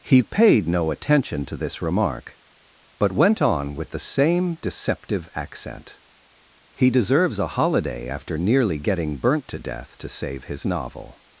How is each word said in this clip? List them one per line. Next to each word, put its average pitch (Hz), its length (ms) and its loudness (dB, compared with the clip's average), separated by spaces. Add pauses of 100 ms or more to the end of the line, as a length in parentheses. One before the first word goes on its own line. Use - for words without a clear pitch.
He 127 220 6
paid 147 440 4
no 82 220 2
attention 80 560 0
to 76 120 -8
this 73 240 -4
remark, 82 580 -2 (580)
but 101 140 2
went 170 280 2
on 73 360 0
with 76 160 -6
the 80 80 -6
same 170 560 0
deceptive - 800 -4
accent. - 640 -10 (760)
'He 127 160 4
deserves 123 480 2
a 85 180 -2
holiday 76 540 -2
after 71 280 -6
nearly 98 420 2
getting 78 400 -2
burnt 139 300 0
to 73 100 -8
death 60 400 -10
to 67 100 -10
save 67 360 -8
his 71 200 -8
novel. 62 560 -6 (180)